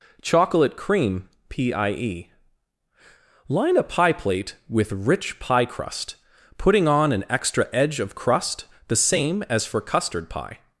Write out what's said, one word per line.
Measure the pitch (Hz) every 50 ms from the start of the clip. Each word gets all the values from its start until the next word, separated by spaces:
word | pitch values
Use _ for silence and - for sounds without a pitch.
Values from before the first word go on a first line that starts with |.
| _ _ _ _
CHOCOLATE | - - - 165 180 175 - 165 147 123 -
CREAM | - - - 202 202 139 101 92 92 - _ _ _ _ _
P | - - 131 123 -
I | 104 104 101
E | 104 80 120 113 90 85 - _ _ _ _ _ _ _ _ _ _ _ _ _ _ _ _ - - _ _ _ _ _ _
Line | - 131 185 262 339 370
a | 262 -
pie | - - - 175 170 156
plate | - - 98 95 95 101 - - _ _ -
with | 110 110 104 -
rich | 104 95 98 120 - 196 - - - _
pie | - - 127 123 120
crust, | - - - - - - - - - - _ _ _ _ _ _ _ -
putting | - - 190 202 214 175
on | 151 147 147 151 147
an | 123 98 - -
extra | 120 127 - - - 127 107 - -
edge | 123 139 156 151 -
of | 101 101 -
crust | - - 123 120 170 - - - - - _ - - _
the | - 117
same | - - - 190 170 139 151 175 208 208
as | - 117 110 -
for | - - 110
custard | - - - 165 - - - 87 82 -
pie. | - 76 60 - - - _ _ _ _